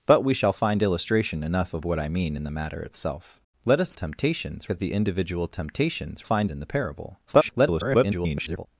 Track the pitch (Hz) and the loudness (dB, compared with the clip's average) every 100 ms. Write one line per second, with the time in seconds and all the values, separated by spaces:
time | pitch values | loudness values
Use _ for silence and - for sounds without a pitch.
0 | - 147 135 127 101 - 110 104 101 85 | 6 6 6 2 2 2 0 2 2 0
1 | - 110 107 78 78 90 92 82 85 82 | 2 2 2 -4 -2 0 -2 -4 -2 -2
2 | 76 87 85 73 73 78 78 80 71 - | -2 -2 -2 -4 -6 -6 -6 -8 -6 -2
3 | 82 71 - - _ _ 117 147 180 - | -2 -4 -12 -20 _ _ 2 4 2 -4
4 | 80 76 143 165 76 73 - 95 95 101 | -8 -2 -2 -2 -6 -10 -6 -4 -2 0
5 | 104 90 87 87 85 - 78 - 160 - | 0 0 -2 -2 -4 -4 -8 -2 -2 -2
6 | 76 - - 107 104 73 71 139 104 - | -8 -12 -2 0 0 -4 -4 -4 -4 -8
7 | - - _ 135 - - 135 82 82 135 | -14 -16 _ 4 4 2 2 2 2 2
8 | 98 90 87 71 80 80 - | 2 0 -2 -2 -4 -6 -8